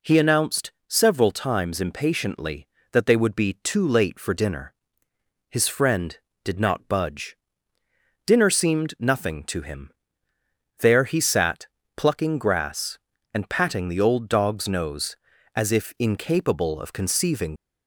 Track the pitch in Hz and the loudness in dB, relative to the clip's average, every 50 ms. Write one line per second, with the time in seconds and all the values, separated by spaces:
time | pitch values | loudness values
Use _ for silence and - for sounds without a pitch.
0 | _ - 156 160 151 156 156 156 156 - - - - - _ _ _ _ - - | _ 4 4 4 4 4 2 2 0 -2 -6 -8 -8 -10 _ _ _ _ 0 2
1 | 233 226 185 131 117 101 - - - 135 117 101 87 85 85 87 95 87 - - | 4 4 4 4 2 2 2 -2 -4 -2 -2 0 -2 -2 -4 -4 -4 -4 -4 -2
2 | 143 156 170 - - 101 - - 80 78 73 71 - _ _ _ _ _ - 120 | -2 -2 -2 -2 -4 -6 -6 -6 -8 -8 -8 -8 -14 _ _ _ _ _ 0 2
3 | 110 - 117 113 113 110 101 - 107 98 - _ _ - - 208 190 151 117 113 | 4 4 4 4 4 2 2 0 0 -2 -2 _ _ -2 -2 0 0 4 4 4
4 | 107 90 - - - - 95 - 107 104 85 69 69 - _ _ _ _ _ _ | 2 2 -2 -8 -4 -4 -2 0 0 -2 -2 -6 -10 -16 _ _ _ _ _ _
5 | _ _ _ _ _ _ _ _ _ _ - 120 - - - - 143 131 113 92 | _ _ _ _ _ _ _ _ _ _ -4 -2 -2 -2 0 0 2 2 2 0
6 | 87 80 - _ _ _ _ _ _ - 90 90 104 101 90 - _ _ 101 95 | -2 -6 -8 _ _ _ _ _ _ -6 -2 0 0 0 0 -2 _ _ -2 -2
7 | 90 78 73 71 - - - _ _ _ _ _ _ _ _ _ _ _ _ _ | -2 -4 -6 -12 -14 -16 -16 _ _ _ _ _ _ _ _ _ _ _ _ _
8 | _ _ _ _ _ - 214 240 214 190 - - - 165 160 156 156 156 - _ | _ _ _ _ _ 4 4 6 6 4 2 2 2 2 2 0 -2 -4 -6 _
9 | 113 123 135 127 - 90 78 73 73 - - 87 71 73 71 69 67 67 _ _ | 0 0 0 0 -2 -6 -6 -6 -10 -8 -8 -8 -8 -8 -12 -14 -14 -20 _ _
10 | _ _ _ _ _ _ _ _ _ _ _ _ _ _ _ _ - 117 117 127 | _ _ _ _ _ _ _ _ _ _ _ _ _ _ _ _ 4 6 6 6
11 | 135 - - 160 - - - 101 87 82 - _ - _ _ _ _ _ _ - | 4 0 -2 -2 0 2 2 2 2 2 -2 _ -14 _ _ _ _ _ _ 0
12 | - 151 143 - 156 156 160 139 110 104 92 85 76 73 - - - - - _ | 0 0 0 2 -2 -2 -2 0 0 0 0 0 -2 -6 -8 -8 -10 -10 -10 _
13 | _ _ _ _ _ _ - 107 98 _ - - 180 170 - 101 90 87 85 92 | _ _ _ _ _ _ -6 -6 -4 _ -2 -2 -2 -2 -2 -4 -4 -4 0 2
14 | 104 113 123 123 117 101 - 107 101 104 107 101 - 104 95 90 82 76 73 76 | 2 2 2 2 -2 0 2 2 2 2 -2 -4 -4 -4 -2 -2 -4 -4 -6 -8
15 | - - - _ _ _ _ _ _ _ _ 110 110 98 113 110 - - - _ | -8 -10 -10 _ _ _ _ _ _ _ _ -4 0 2 0 0 0 -2 -6 _
16 | 123 113 104 - - - 165 180 175 - 101 - 87 80 78 76 - - - - | -2 -2 -2 -2 -2 -2 -2 0 0 0 -2 0 -2 -4 -4 -6 -10 -10 -6 -6
17 | 95 92 - - - 175 156 113 90 78 78 - _ _ _ _ _ | -4 -2 -2 -2 0 -2 -2 -2 -4 -6 -8 -12 _ _ _ _ _